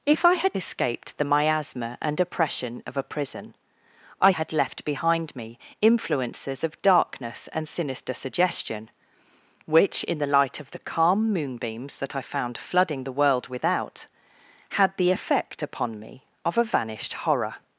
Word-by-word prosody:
If 300 +4 +4
I 345 - +9
had 370 +1 +1
escaped 125 -9 -2
the 150 - +2
miasma 145 -5 0
and 150 +1 -2
oppression 155 -9 0
of 125 +3 -8
a 135 - +1
prison, 145 -1 -6 0.6
I 195 - +8
had 160 -3 -2
left 155 - -1
behind 165 +2 0
me 115 -1 -10 0.2
influences 150 - +1
of 160 -1 -3
darkness 155 -11 +2
and 155 -1 -3
sinister 135 -5 -3
suggestion, 130 -8 -1 0.8
which, 160 +5 +5
in 170 - -2
the 145 -1 -2
light 140 0 +4
of 150 - -13
the - - -10
calm 190 +7 +2
moonbeams 130 - -4
that 135 0 -5
I 135 - -2
found 120 -4 -4
flooding 180 -7 +1
the 135 0 -6
world 140 -2 +3
without, 125 0 -2 0.6
had 195 -1 +3
the 180 -1 +3
effect 185 - -1
upon 115 -3 -4
me 115 +5 -15 0.2
of 170 +6 -1
a 235 - +5
vanished 110 - -1
horror. - - -1
150 Hz, 155 wpm, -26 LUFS, 130-175 Hz, 0.8 s, I